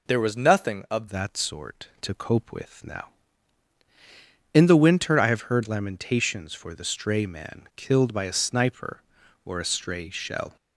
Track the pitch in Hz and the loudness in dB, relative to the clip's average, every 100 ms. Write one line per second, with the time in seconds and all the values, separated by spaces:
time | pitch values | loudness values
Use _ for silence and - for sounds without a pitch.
0 | - 123 110 110 139 190 - 101 - 110 | 0 0 0 2 4 4 2 -8 -6 -6
1 | 110 95 98 - - 78 67 - - _ | -6 -8 -6 -6 -6 -8 -14 -16 -20 _
2 | - 95 - 117 - - - - - - | -10 -8 0 0 0 -14 -14 -16 -14 -12
3 | - _ _ _ _ _ _ _ _ _ | -14 _ _ _ _ _ _ _ _ _
4 | - - - _ _ 151 175 165 160 180 | -20 -20 -20 _ _ 6 8 8 8 4
5 | - 151 110 113 - 123 110 107 101 95 | 2 2 2 0 0 -2 0 -6 -6 -10
6 | - 123 - 92 78 - 85 85 - - | -2 -2 -2 -6 -12 -16 -14 -10 -8 -6
7 | - 107 101 80 - - - - - 135 | -2 -2 -2 -8 -14 -16 -20 -20 2 4
8 | 127 107 95 - - 123 123 - - - | 4 0 -4 -2 0 0 0 -2 -14 -14
9 | _ _ _ _ - 90 85 - - 87 | _ _ _ _ -8 -6 -4 -4 -6 -8
10 | 85 - - - 78 _ _ | -8 -10 -8 -8 -8 _ _